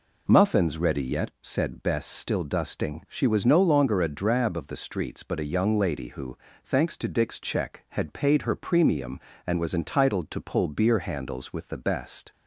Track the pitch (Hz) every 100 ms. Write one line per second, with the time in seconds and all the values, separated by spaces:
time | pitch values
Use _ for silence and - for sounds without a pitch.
0 | _ _ - 131 202 110 85 78 82 71
1 | 65 73 101 _ - - 73 64 90 76
2 | - - - 101 76 87 78 - 76 76
3 | - - 127 107 110 156 190 147 139 98
4 | 82 71 101 123 117 82 71 71 - 98
5 | 69 - - 76 76 87 101 107 95 71
6 | 60 - 65 - - - _ 131 165 -
7 | 107 85 113 - - 95 69 - _ -
8 | 82 - 143 147 120 98 - 175 156 78
9 | 62 67 - - - 87 82 87 80 139
10 | 135 98 80 - - 117 87 73 110 110
11 | - 73 65 65 - 82 - 71 98 80
12 | 60 - - _